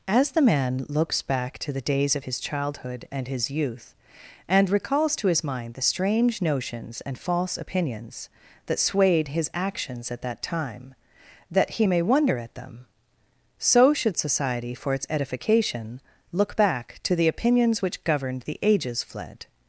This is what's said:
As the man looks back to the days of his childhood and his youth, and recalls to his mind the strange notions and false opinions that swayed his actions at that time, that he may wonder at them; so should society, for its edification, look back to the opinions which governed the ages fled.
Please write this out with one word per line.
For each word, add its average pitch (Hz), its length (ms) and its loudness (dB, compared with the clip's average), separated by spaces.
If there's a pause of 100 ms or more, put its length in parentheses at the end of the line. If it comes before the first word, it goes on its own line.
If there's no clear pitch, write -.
As 240 240 2
the 320 100 2
man 135 480 2
looks 147 320 0
back 127 380 -4
to - 120 -6
the 131 100 -4
days 139 340 0
of 139 100 -6
his 127 160 -8
childhood 143 720 -6
and 135 160 -6
his 135 240 -4
youth, 135 420 -4 (540)
and 190 220 4
recalls 277 480 0
to - 100 -2
his 175 160 2
mind 120 320 -6
the 123 60 -8
strange 220 600 0
notions 123 600 -4
and 131 180 -6
false 180 380 -2
opinions 127 720 -4 (360)
that - 140 -2
swayed 180 500 4
his 156 240 -2
actions 160 580 -6
at 123 100 -6
that 123 200 -4
time, 135 540 -6 (560)
that 180 200 2
he 220 160 2
may 175 180 4
wonder 233 340 4
at 117 180 -10
them; 113 300 -12 (760)
so 262 340 6
should 214 240 0
society, 123 580 -2
for 135 180 -2
its 135 160 -4
edification, 135 920 0 (300)
look 196 240 0
back 151 480 0
to 185 120 0
the 165 140 4
opinions 233 540 2
which - 240 -4
governed 131 380 -2
the - 180 -8
ages 151 420 2
fled. 87 440 -12 (220)